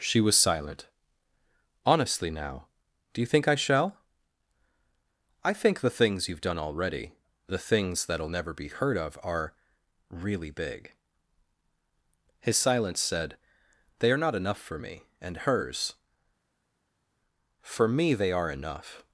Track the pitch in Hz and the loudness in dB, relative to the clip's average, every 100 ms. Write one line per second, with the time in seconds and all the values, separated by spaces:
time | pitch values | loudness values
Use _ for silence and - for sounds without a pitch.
0 | - 117 107 101 95 80 73 80 - _ | 2 4 6 6 4 2 -4 -12 -18 _
1 | _ _ _ _ _ _ _ _ - 156 | _ _ _ _ _ _ _ _ 4 4
2 | 123 - 85 78 73 65 - _ _ _ | 4 -2 -4 -4 -8 -10 -16 _ _ _
3 | _ - 120 151 147 147 - 139 180 - | _ -6 2 4 4 0 2 2 2 -4
4 | _ _ _ _ _ _ _ _ _ _ | _ _ _ _ _ _ _ _ _ _
5 | _ _ _ _ 170 202 226 185 127 - | _ _ _ _ -4 2 2 4 0 4
6 | 113 92 90 82 92 85 78 76 90 73 | 4 4 -4 -4 -2 -2 -4 -2 -4 -4
7 | - _ _ _ - 95 - 110 92 87 | -10 _ _ _ -8 -6 2 2 2 -2
8 | - 82 78 87 82 78 73 - 139 101 | -4 -4 -2 -4 -6 -8 -10 -2 -2 0
9 | 78 - 95 85 78 _ _ _ _ _ | -4 -8 -4 -4 -4 _ _ _ _ _
10 | _ 85 98 98 78 73 80 113 - _ | _ -8 -4 -4 -6 -6 -6 -6 -14 _
11 | _ _ _ _ _ _ _ _ _ _ | _ _ _ _ _ _ _ _ _ _
12 | _ _ _ _ - 110 131 123 101 82 | _ _ _ _ -2 2 2 2 0 -2
13 | - 85 78 - _ _ _ _ _ _ | -2 -2 -4 -10 _ _ _ _ _ _
14 | 117 135 160 107 92 104 - 78 104 87 | 4 4 2 0 -2 -4 -8 -12 -10 -16
15 | _ _ 92 85 - 123 62 - - - | _ _ -10 -4 0 0 0 -6 -8 -8
16 | _ _ _ _ _ _ _ _ _ _ | _ _ _ _ _ _ _ _ _ _
17 | _ _ _ _ _ _ - - 113 131 | _ _ _ _ _ _ -14 2 2 4
18 | 170 113 98 90 82 69 76 73 - - | 2 2 2 0 -2 -4 -8 -10 -12 -20
19 | _ | _